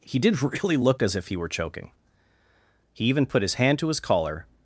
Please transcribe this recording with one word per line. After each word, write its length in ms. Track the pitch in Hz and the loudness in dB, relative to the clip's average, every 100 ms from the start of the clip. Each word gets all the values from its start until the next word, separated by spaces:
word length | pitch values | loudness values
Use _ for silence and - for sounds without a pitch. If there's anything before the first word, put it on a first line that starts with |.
He 180 | - 131 | -2 2
did 220 | 196 165 | 2 2
really 360 | 135 - 196 147 | -2 -2 0 4
look 240 | 123 127 | 4 4
as 140 | 107 | 0
if 120 | 92 - | 0 -4
he 100 | 90 | -6
were 100 | 85 | -4
choking. 440 | - 82 - - _ _ _ _ _ _ _ _ _ _ | -6 -6 -8 -16 _ _ _ _ _ _ _ _ _ _
He 120 | - | -4
even 200 | 113 139 | 0 0
put 160 | 135 127 | 0 0
his 140 | 98 | -2
hand 240 | - 131 147 | 0 2 2
to 80 | 160 | -2
his 120 | 151 | -4
collar 460 | - 92 78 78 - _ | 0 0 0 -6 -12 _